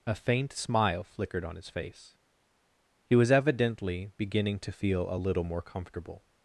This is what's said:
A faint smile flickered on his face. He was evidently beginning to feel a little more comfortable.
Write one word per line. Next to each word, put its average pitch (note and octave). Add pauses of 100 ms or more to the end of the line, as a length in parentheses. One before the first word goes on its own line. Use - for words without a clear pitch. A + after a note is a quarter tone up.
A A2
faint C3
smile G2+
flickered F#2
on E2+
his -
face. - (840)
He B2
was A#2+
evidently A#2
beginning G2+
to -
feel F#2
a F#2
little F#2
more E2+
comfortable. - (200)